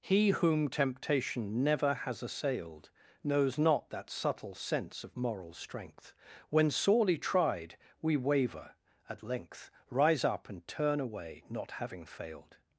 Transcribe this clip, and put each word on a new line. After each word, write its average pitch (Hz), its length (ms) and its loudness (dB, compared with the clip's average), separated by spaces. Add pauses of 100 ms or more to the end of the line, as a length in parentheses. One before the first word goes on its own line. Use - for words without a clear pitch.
He 208 300 4
whom 156 360 4
temptation 127 960 0
never 147 300 2
has 127 300 -6
assailed, 90 680 -6 (340)
Knows 143 360 2
not 151 320 2
that 101 180 -8
subtle - 460 -4
sense - 500 -4
of 101 100 -14
moral 104 380 -4
strength; - 640 -12 (340)
When 156 220 4
sorely 196 480 4
tried, 113 580 0 (240)
we 156 160 2
waver, 127 600 0 (340)
at 107 120 -8
length, 110 480 -8 (200)
Rise 143 340 4
up 110 240 0
and 90 180 -10
turn 147 360 -2
away, 87 480 -8
not 110 220 -6
having 98 340 -8
failed. - 540 -12 (180)